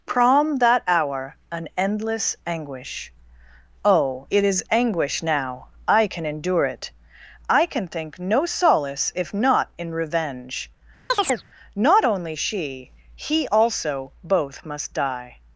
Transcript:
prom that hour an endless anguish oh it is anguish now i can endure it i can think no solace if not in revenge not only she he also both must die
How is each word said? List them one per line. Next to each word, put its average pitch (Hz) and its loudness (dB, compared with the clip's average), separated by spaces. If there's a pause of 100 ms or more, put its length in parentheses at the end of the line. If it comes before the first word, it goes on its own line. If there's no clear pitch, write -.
prom 277 4
that 247 4
hour 139 0 (140)
an 165 -8
endless 214 -2 (120)
anguish 143 -8 (720)
oh 151 4
it 202 4
is 196 0
anguish 208 0
now 135 -2 (220)
i 214 4
can 165 -6
endure 151 0
it 131 -4 (600)
i 277 4
can 220 -4
think 160 -8
no 208 2
solace 156 0
if 175 -4
not 202 2
in 170 -6
revenge 151 -4 (1040)
not 277 4
only 180 -2
she 135 -6 (240)
he 311 -4
also 160 0 (120)
both 160 -2
must 147 -10
die 127 -4 (140)